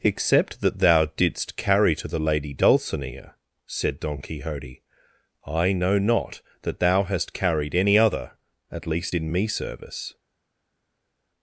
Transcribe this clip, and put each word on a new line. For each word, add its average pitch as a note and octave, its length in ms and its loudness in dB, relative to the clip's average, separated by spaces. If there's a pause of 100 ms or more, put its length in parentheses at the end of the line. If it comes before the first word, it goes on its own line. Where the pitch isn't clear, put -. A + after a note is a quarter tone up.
"Except - 580 0
that F#2 180 0
thou E2+ 260 6
didst - 520 -4
carry G2+ 380 2
to - 120 -10
the E2 120 -2
lady D2+ 360 0
Dulcinea," D2 800 0 (320)
said D2 320 -4
Don D2+ 200 -4
Quixote, C#2+ 600 -8 (640)
"I E2+ 280 0
know F#2 260 2
not G2+ 420 0 (220)
that E2 160 -4
thou F#2 240 4
hast F2+ 300 -4
carried D#2 420 -2
any G2+ 240 4
other, E2 320 0 (400)
at - 160 -6
least E2 280 -2
in D#2+ 200 -2
me G2 160 0
service." - 640 -10 (1300)